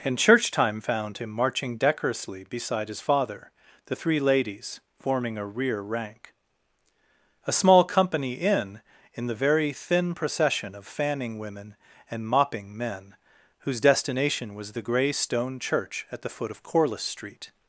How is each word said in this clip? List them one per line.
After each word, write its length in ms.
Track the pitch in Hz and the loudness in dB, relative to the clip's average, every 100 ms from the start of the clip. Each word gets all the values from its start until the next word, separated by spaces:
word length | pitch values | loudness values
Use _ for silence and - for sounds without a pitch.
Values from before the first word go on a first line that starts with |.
And 140 | 139 127 | -2 4
church 320 | - 226 - | 8 8 6
time 320 | - 120 107 | 0 0 0
found 380 | - 113 107 101 | -2 -2 -4 -8
him 100 | 113 | -8
marching 480 | 110 127 - 131 117 | 0 0 0 -6 0
decorously 680 | 135 151 143 113 - 95 95 | 0 2 -4 -4 -8 -12 -10
beside 380 | 120 - 113 107 | -10 -4 -4 -4
his 120 | 104 | -6
father, 520 | - 143 120 101 - _ _ _ | 0 0 0 -6 -14 _ _ _
the 100 | - | -8
three 240 | 127 165 156 | -4 0 2
ladies 600 | 135 135 113 101 - - _ _ | 4 2 0 -8 -14 -14 _ _
forming 380 | 135 131 120 110 | -2 -2 -2 -6
a 80 | |
rear 340 | 101 107 131 107 | -6 -4 -2 -2
rank; 540 | 101 113 107 113 - _ _ _ _ _ _ _ _ _ _ _ | -4 -6 -6 -12 -20 _ _ _ _ _ _ _ _ _ _ _
a 60 | - | -4
small 320 | - 185 185 | 2 8 8
company 500 | 180 - 185 151 135 | 8 2 2 0 -2
in 480 | 123 185 175 98 104 _ _ _ | -2 0 0 -2 -12 _ _ _
in 140 | - 120 | -6 -4
the 80 | |
very 360 | 107 139 156 151 | 0 2 2 0
thin 440 | 135 - 175 180 | -4 0 0 0
procession 580 | 170 147 - 151 - 104 | -2 -4 0 0 0 -6
of 140 | 101 98 | -12 -12
fanning 520 | - 147 143 120 107 | -4 -2 -2 -4 -6
women 380 | 107 101 104 104 _ - _ | -8 -10 -14 -18 _ -20 _
and 180 | 117 110 | -8 2
mopping 480 | 127 139 110 101 104 | 2 2 -2 -8 -6
men 380 | 120 95 98 - _ _ _ _ | -6 -6 -12 -20 _ _ _ _
whose 160 | - 120 | -6 4
destination 760 | 139 135 - 127 143 - 113 | 4 4 0 -2 -2 -2 -8
was 180 | 101 104 | -10 -8
the 100 | 113 | -6
gray 300 | 107 123 139 | -2 0 0
stone 480 | 139 - 120 127 131 | -2 -2 -2 -2 -6
church 460 | - 143 92 - - | -2 -2 -2 -12 -10
at 120 | - | -10
the 80 | 113 | -10
foot 200 | - 110 | -6 -8
of 120 | 107 | -8
Corliss 420 | - 165 151 104 | 0 2 2 0
Street. 460 | - - 104 - - _ | -6 -8 -12 -14 -18 _